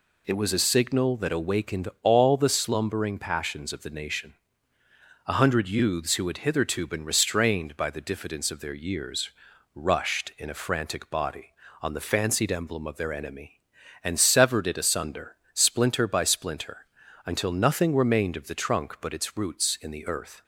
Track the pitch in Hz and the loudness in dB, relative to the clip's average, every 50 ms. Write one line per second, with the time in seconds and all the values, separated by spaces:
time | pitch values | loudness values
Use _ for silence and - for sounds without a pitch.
0 | _ _ _ _ _ - 98 101 107 95 95 87 - - - 123 123 - 131 127 | _ _ _ _ _ -4 -2 0 0 0 2 0 2 4 4 4 4 4 2 2
1 | 131 131 127 113 98 82 82 82 82 87 98 104 104 - 107 95 90 101 - _ | 2 2 0 0 -2 -2 -2 -2 0 0 0 0 0 -2 -4 -4 -4 -6 -10 _
2 | - 107 117 120 123 131 143 135 143 131 - - - - 117 110 110 107 107 110 | 4 6 8 8 8 6 6 4 2 2 2 0 0 0 0 0 0 0 0 -2
3 | 107 104 101 92 - 98 87 82 82 - - 80 73 73 - 71 - 78 76 76 | -2 -2 -4 -6 -4 -4 -2 -2 -2 -4 -8 -8 -8 -10 -10 -10 -10 -10 -8 -8
4 | 76 73 - - - 73 73 _ _ _ _ _ _ _ _ _ _ _ _ _ | -6 -6 -6 -6 -8 -10 -20 _ _ _ _ _ _ _ _ _ _ _ _ _
5 | - - - _ _ - 90 104 135 135 123 117 104 90 98 120 127 107 90 82 | -20 -20 -20 _ _ -2 4 6 6 6 6 4 2 2 0 2 2 2 0 -2
6 | 80 80 - - 95 87 80 - - 143 151 151 120 - - - 85 71 82 80 | -2 -2 -2 0 0 -4 -4 -2 -4 0 0 2 0 0 0 -4 -4 -4 -6 -8
7 | 78 76 71 - - - - 104 113 117 104 90 80 76 73 - 80 76 - 78 | -4 0 2 2 2 2 2 2 4 4 2 0 -4 -8 -6 -4 -6 -4 -4 -8
8 | 71 - 95 - - 80 80 73 71 - 82 73 76 73 71 73 78 92 98 80 | -6 -6 -6 -6 -6 -8 -8 -4 -4 -6 -6 -6 -10 -10 -10 -8 -6 -4 -4 -4
9 | 65 62 67 - - - _ _ - - - _ _ _ _ 71 73 90 87 73 | -6 -6 -6 -8 -8 -8 _ _ -20 -20 -20 _ _ _ _ -4 0 2 2 2
10 | - - - - - - _ - 76 76 73 - - - 92 80 78 - - 73 | 0 -4 -4 -4 -6 -8 _ -12 -12 -10 -10 -10 -4 -4 -2 -2 -2 -6 -8 -12
11 | - _ - 78 73 69 - 71 - - _ _ - - - - - 80 76 73 | -10 _ -4 -2 -2 -2 -6 -10 -18 -18 _ _ -20 -20 -16 -8 -8 -6 -6 -6
12 | - - - 104 107 110 110 - 110 95 95 87 85 78 82 80 78 78 71 - | -2 0 0 2 2 0 0 0 0 0 -2 -4 -4 -6 -8 -8 -8 -8 -6 -6
13 | 82 80 76 73 73 73 69 69 76 - _ _ _ _ _ _ - - - - | -6 -6 -4 -6 -8 -10 -12 -14 -16 -18 _ _ _ _ _ _ -20 -20 -20 -6
14 | - 90 87 - - - - 131 127 127 127 110 85 87 78 - 76 - - 87 | -4 -4 2 4 4 6 8 8 8 8 6 0 0 0 -4 0 0 0 0 0
15 | 80 78 - 80 78 - - _ _ _ _ - - - - 120 120 123 - - | -2 -4 -8 -10 -14 -14 -18 _ _ _ _ 2 2 2 4 2 2 2 4 2
16 | 117 104 - 90 85 - - - - 87 78 76 - - - - - _ _ _ | 0 2 2 0 2 2 0 0 -2 -8 -8 -6 -10 -12 -12 -18 -20 _ _ _
17 | - - - - - 92 87 - - 92 87 92 104 135 151 - 175 165 143 135 | -20 -20 -20 -12 -6 -4 -4 -2 -2 -2 2 4 4 4 4 4 2 4 4 4
18 | 127 120 117 110 104 90 82 78 73 - 82 - - - 123 92 73 - - _ | 4 4 4 4 2 0 -2 -6 -8 -8 -8 -6 -2 0 0 0 -2 -4 -12 _
19 | - 82 80 78 - - - 107 107 85 - - - - - - - 78 76 76 | -8 -8 -6 -6 -8 -6 -4 -6 -6 -6 -4 -2 -2 -2 -2 -4 -8 -10 -10 -8
20 | 76 87 82 69 - - - - _ | -6 -6 -6 -6 -8 -12 -20 -20 _